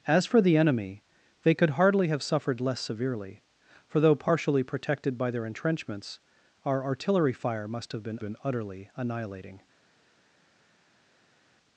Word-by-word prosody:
As 170 +4 +5
for 230 +4 +6
the 175 -6 +6
enemy, 110 -11 +1 0.4
they 160 - +6
could 170 -1 +3
hardly 190 +4 +4
have 150 -4 -1
suffered 145 -5 -1
less 130 -1 -2
severely, 110 -4 -6 0.4
for 155 - +1
though 155 -1 +7
partially 150 -2 +1
protected 140 0 -3
by 125 0 -1
their 120 -2 -4
entrenchments, 110 -2 -5 0.5
our 135 -1 0
artillery 140 +2 +1
fire 110 -2 -5
must 120 +2 -8
have 115 -3 -8
been 110 +1 -8
been 105 -1 -9
utterly 105 -7 -6
annihilating." 100 -6 -8
130 Hz, 140 wpm, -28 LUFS, 110-155 Hz, 0.5 s, though